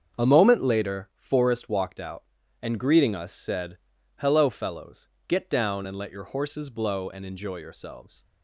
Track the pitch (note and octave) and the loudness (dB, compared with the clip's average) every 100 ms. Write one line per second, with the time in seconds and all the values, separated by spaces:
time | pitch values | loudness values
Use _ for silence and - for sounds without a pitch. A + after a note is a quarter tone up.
0 | _ - A#2+ C#3+ G#3+ A#3+ C3 A2 G2 G2 | _ 0 6 8 8 6 4 2 0 -4
1 | F#2+ _ - C3 B2 A#2+ - G2+ F#2 - | -8 _ 0 2 4 0 0 -2 -2 -6
2 | E2 D#2+ _ _ _ _ A#2 A2+ B2+ E3 | -10 -12 _ _ _ _ -6 -4 4 4
3 | C3 F#2+ F2 - - F#2+ F2+ F#2 _ _ | 4 0 -8 -10 -6 -4 -6 -12 _ _
4 | _ _ C#3+ D#3 C#3+ - G2+ E2 D#2 - | _ _ 0 2 2 0 -8 -8 -14 -20
5 | - _ - F3+ F#3 C3+ G#2+ G2 F#2+ G2 | -20 _ -2 -2 0 -2 0 -2 -6 -8
6 | G2+ G2 G2 C3+ C#3+ D3 C#3+ A2+ A2 G2 | -8 -10 -8 -6 -6 -6 -10 -4 -2 -2
7 | F#2 F#2 F#2+ F#2 G2+ F2+ D#2 - E2 B1+ | -6 -8 -10 -8 -8 -8 -12 -14 -14 -14
8 | - - _ _ | -18 -20 _ _